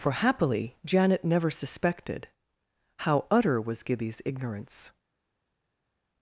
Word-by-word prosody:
For 145 - +1
happily 130 - +1
Janet 190 +2 +4
never 165 -1 +2
suspected 175 +5 -3 0.8
how 145 -4 +3
utter 180 - +4
was 115 +1 -6
Gibbie's 115 -3 -4
ignorance. 120 -6 -7
145 Hz, 95 wpm, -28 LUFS, 115-175 Hz, 0.8 s, Janet